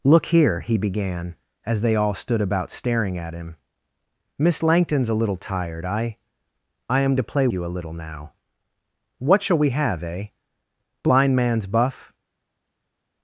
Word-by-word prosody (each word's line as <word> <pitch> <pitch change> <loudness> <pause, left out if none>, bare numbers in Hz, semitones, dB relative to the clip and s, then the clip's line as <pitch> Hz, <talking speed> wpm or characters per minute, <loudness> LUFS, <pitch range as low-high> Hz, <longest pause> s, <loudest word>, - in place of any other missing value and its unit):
'Look 155 +4 +6
here,' 150 - +4
he 115 -1 0
began, 95 -4 -4 0.3
as 110 -1 0
they 115 -1 +2
all 105 -1 +1
stood 115 +3 -1
about 95 -2 -2
staring 115 -7 -1
at 85 -1 -7
him, 85 -1 -11 0.8
'Miss 165 +1 +3
Langton's 160 -6 +3
a - - +1
little 110 -3 0
tired. 90 -3 -6
I 110 +4 -3 0.7
I 135 +2 +3
am 135 0 +2
to 130 - +1
play 135 +3 0
you 90 -2 -3
a 85 - -5
little 85 -3 -7
now. 80 -2 -11 0.9
What 185 +11 +4
shall 180 -5 +2
we 150 -2 +3
have, 125 - -1
eh? 90 +5 -6 0.7
Blind 130 0 +4
man's 115 -4 +1
buff?' 120 +6 -1
110 Hz, 155 wpm, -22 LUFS, 90-135 Hz, 0.9 s, Look